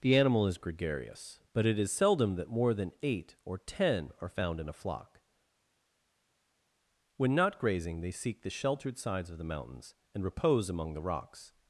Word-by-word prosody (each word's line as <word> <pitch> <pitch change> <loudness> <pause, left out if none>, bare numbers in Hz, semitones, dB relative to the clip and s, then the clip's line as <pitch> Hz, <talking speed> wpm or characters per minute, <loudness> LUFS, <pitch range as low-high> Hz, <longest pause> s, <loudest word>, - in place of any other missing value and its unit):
The 130 0 +7
animal 125 -7 +7
is 90 -3 -1
gregarious, 80 -6 -6
but 110 0 +3
it 110 -1 +4
is 105 -1 +1
seldom 195 - +5
that 90 +4 -6
more 120 0 +3
than 100 -5 -4
eight - - -2
or 90 +1 -7
ten 95 - 0
are - - -6
found 85 -3 -2
in 75 - -8
a - - -8
flock. - - -8 2.0
When 130 0 +3
not 185 +5 +4
grazing 85 -7 -1
they 90 +2 -5
seek 115 +2 -5
the 95 - -5
sheltered 135 +3 -2
sides 95 -8 -4
of 85 -2 -12
the 80 -1 -7
mountains, 65 -5 -9 0.2
and 100 - -4
repose 110 - +2
among 80 -3 -5
the 75 - -8
rocks. - - -6
95 Hz, 180 wpm, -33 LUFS, 85-125 Hz, 2.0 s, The